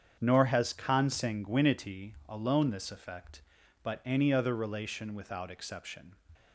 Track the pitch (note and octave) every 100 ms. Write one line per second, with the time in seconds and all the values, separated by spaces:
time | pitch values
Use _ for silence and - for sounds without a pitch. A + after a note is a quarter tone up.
0 | _ _ A#2 C3 C3 B2+ A#2+ - - C3+
1 | C#3 C3+ A#2+ G#2+ G2+ B2 C#3+ B2 G#2 F#2+
2 | G2+ - - G#2+ A2+ D3 D3 G2 - G2+
3 | - F2+ - - _ _ _ _ A2 A2
4 | B2+ C3+ C#3+ C3+ B2 A2+ G#2+ G#2 G#2+ -
5 | G#2+ G#2 G2 F#2+ F2+ F2+ - F#2 - -
6 | F2 F#2 _ - _